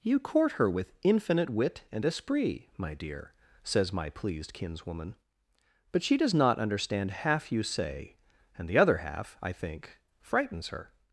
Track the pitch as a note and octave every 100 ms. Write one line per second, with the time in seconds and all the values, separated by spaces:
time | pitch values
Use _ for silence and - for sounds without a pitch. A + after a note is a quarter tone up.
0 | G#3+ C4+ - D#4 D#4+ - G#2 F2+ G2 _
1 | F#3 G#3+ - E3+ D#3 G#2+ C3+ - _ A2
2 | C#3 - - C#4+ G3 - - - E2+ D2+
3 | D#2 C#2+ - _ _ _ - A2 F#2 F#2
4 | D#2 - G#2 E2 D#2 - F#2 E2 - E2
5 | E2 - _ _ _ _ _ _ _ F3
6 | - C#4 D4+ E3 B2+ A2+ G#2+ G2+ - G#2
7 | G2 G2 D#3 D3+ - A2+ G#2+ - D#2+ C#2
8 | - _ _ _ _ - E2+ A2+ F#3 E2+
9 | D#2 D#2 - - F2+ - E2+ D#2 - -
10 | _ _ - A#3+ C#4 E2+ - - - _
11 | _